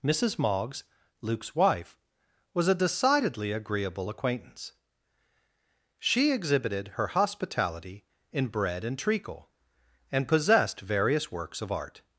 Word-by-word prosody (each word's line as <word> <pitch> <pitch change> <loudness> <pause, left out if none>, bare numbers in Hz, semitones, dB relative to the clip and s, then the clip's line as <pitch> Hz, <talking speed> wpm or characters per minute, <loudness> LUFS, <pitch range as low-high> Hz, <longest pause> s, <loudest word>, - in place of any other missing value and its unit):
Missus 155 - +1
Moggs, 105 +5 -1 0.4
Luke's 115 +1 -5
wife, - - +2 0.5
was 175 0 +1
a 190 - +6
decidedly 185 - +2
agreeable 100 -4 -3
acquaintance. 125 +2 -5 1.3
She 280 +4 +4
exhibited 135 - 0
her - - -2
hospitality 100 - -1 0.3
in 135 -3 0
bread 100 -4 -2
and 125 +3 -4
treacle, 215 +6 -3 0.6
and 135 0 0
possessed 160 +8 +4
various 105 +10 +1
works 85 -2 -7
of - - -7
art. - - -6
125 Hz, 115 wpm, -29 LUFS, -, 1.3 s, a